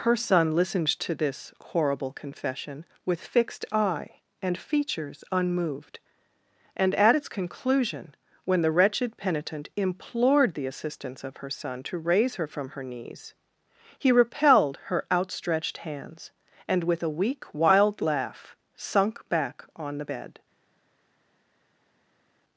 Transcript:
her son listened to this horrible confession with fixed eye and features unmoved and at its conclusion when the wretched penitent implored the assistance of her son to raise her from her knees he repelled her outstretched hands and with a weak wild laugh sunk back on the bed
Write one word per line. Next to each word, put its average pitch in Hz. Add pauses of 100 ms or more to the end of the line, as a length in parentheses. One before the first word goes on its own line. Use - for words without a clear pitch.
her 240
son 165
listened 175 (140)
to -
this 143
horrible 143
confession 139 (200)
with 175
fixed -
eye 202 (200)
and 180
features 170
unmoved 175 (760)
and 185
at 214
its -
conclusion 214 (300)
when 185
the 160
wretched 208
penitent 156
implored 233
the 135
assistance 131
of 135
her 139
son 131
to -
raise 185
her 156
from 135
her 135
knees 123 (640)
he 262
repelled 240
her 175
outstretched 175
hands 151 (340)
and 180
with 170
a 160
weak 190
wild 190
laugh 143 (220)
sunk -
back 147 (100)
on 147
the 147
bed 127 (2250)